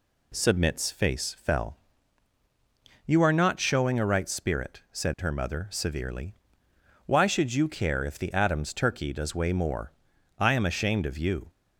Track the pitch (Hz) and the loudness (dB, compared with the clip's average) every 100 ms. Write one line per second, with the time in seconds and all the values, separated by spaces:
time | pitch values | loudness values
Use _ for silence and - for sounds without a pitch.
0 | _ _ _ - - 90 82 - - - | _ _ _ 0 2 4 2 2 -8 -2
1 | 90 64 - - - 71 55 - _ _ | -2 0 -6 -6 -2 -2 -2 -12 _ _
2 | _ _ _ _ _ _ _ _ _ _ | _ _ _ _ _ _ _ _ _ _
3 | - 160 160 160 180 - - 135 127 123 | 2 4 6 4 2 2 0 2 2 2
4 | 104 98 - - - 73 - - _ - | 2 2 0 -4 -2 -2 -4 -12 _ -4
5 | - - 87 73 65 73 104 - 87 73 | -4 -2 -2 -2 -4 -4 -6 -4 -4 -4
6 | 64 62 80 - _ _ _ _ _ _ | -6 -8 -10 -14 _ _ _ _ _ _
7 | - 139 196 - 135 127 156 - 87 67 | 0 2 2 2 0 2 0 0 0 0
8 | 71 - 92 92 101 78 73 - 127 - | -2 -4 -4 0 2 0 -4 0 -2 0
9 | 73 67 76 85 85 92 82 60 55 _ | -6 -4 -4 -2 0 2 0 -2 -8 _
10 | _ _ _ _ 110 131 95 - 101 107 | _ _ _ _ 0 2 0 0 0 0
11 | 76 69 85 90 - _ _ | -2 -2 -2 -2 -6 _ _